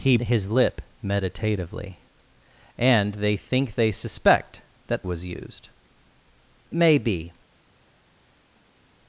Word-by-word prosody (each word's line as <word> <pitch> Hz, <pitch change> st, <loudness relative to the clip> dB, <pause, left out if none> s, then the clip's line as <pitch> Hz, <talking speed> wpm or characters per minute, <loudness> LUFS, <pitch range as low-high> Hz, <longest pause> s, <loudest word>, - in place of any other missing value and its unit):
He 130 Hz, -2 st, +5 dB
his 110 Hz, -4 st, 0 dB
lip 125 Hz, +1 st, +2 dB, 0.2 s
meditatively. 100 Hz, -1 st, -3 dB, 0.8 s
"And 110 Hz, -5 st, +3 dB
they 105 Hz, 0 st, 0 dB
think 130 Hz, +2 st, -2 dB
they 115 Hz, -2 st, +2 dB
suspect 105 Hz, -, +2 dB, 0.2 s
that 95 Hz, -, -3 dB
was 90 Hz, -1 st, -5 dB
used? 90 Hz, -1 st, -11 dB, 1.0 s
May 165 Hz, -3 st, +6 dB
be." 85 Hz, -10 st, -4 dB
105 Hz, 90 wpm, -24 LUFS, 95-120 Hz, 1.0 s, May